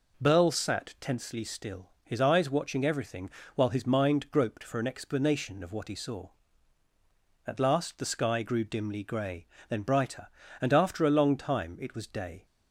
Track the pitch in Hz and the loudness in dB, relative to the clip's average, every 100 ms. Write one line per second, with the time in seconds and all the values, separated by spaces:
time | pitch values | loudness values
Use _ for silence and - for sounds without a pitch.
0 | _ _ 135 160 175 - - 117 - - | _ _ 4 6 4 2 -2 -2 -4 -10
1 | - 123 - 117 107 - 113 92 92 _ | -4 -4 -4 -8 -8 -8 -10 -10 -14 _
2 | _ 117 135 175 143 139 - 135 139 147 | _ 2 4 4 4 -2 -2 -2 0 -2
3 | 110 92 95 - - - 127 123 117 131 | -6 -10 -10 -12 -8 2 2 2 2 4
4 | 143 147 - 151 113 - - 117 120 - | 4 2 2 0 0 -4 -8 -4 -4 -6
5 | - 139 147 143 - 98 90 107 98 98 | -4 0 2 2 -2 -10 -8 -8 -8 -10
6 | - 104 - _ _ _ _ _ _ _ | -8 -10 -12 _ _ _ _ _ _ _
7 | _ _ _ _ - - 131 160 - - | _ _ _ _ -10 0 2 2 0 -8
8 | 127 - 117 117 107 120 107 113 107 104 | -6 -2 0 0 0 0 0 -4 -4 -6
9 | 98 113 101 87 - - - 117 101 139 | -4 -4 -4 -8 -14 -20 -6 -4 2 2
10 | 131 - - _ - - 131 143 185 - | 0 -6 -18 _ -20 -4 2 4 4 2
11 | 151 151 143 139 - 127 82 101 127 117 | 4 6 4 2 0 -2 -4 -8 -10 -10
12 | - 113 90 82 _ _ _ | -8 -8 -8 -12 _ _ _